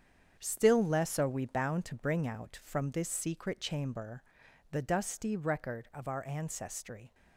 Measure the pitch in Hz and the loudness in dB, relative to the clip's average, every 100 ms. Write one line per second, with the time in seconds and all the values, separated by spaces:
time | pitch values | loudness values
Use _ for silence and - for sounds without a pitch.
0 | _ _ _ - - - 220 233 185 156 | _ _ _ -10 -6 6 8 8 6 4
1 | 165 - 139 131 127 127 135 165 - 127 | 2 2 2 2 0 0 2 0 -2 -4
2 | 139 165 123 110 - - - 147 139 165 | 0 2 0 -4 -10 -14 -4 -2 0 -2
3 | 170 - 170 165 - - - 147 139 117 | -2 -2 -2 -2 -6 -4 -4 -2 -2 -4
4 | 107 123 _ _ - - _ 151 131 175 | -8 -12 _ _ -20 -20 _ -6 2 0
5 | 202 - 220 208 156 151 - 117 - 143 | 0 -4 -2 0 0 0 -2 -8 -8 -8
6 | 135 135 135 143 160 - - - - 107 | -4 -4 -4 -4 -4 -6 -8 -8 -10 -14
7 | 123 _ _ | -16 _ _